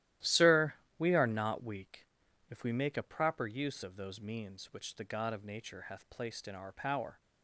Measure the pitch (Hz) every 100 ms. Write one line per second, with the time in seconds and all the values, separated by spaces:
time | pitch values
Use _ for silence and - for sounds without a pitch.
0 | _ _ - - 170 160 156 - _ _
1 | 165 175 120 110 107 - 120 101 95 -
2 | _ _ _ _ _ 123 120 117 143 143
3 | - - 160 - 117 113 143 - 95 95
4 | 98 98 104 113 101 95 - 101 - -
5 | 104 110 113 107 101 107 - 92 - 95
6 | - - 117 - - 95 95 - 139 139
7 | 113 - _ _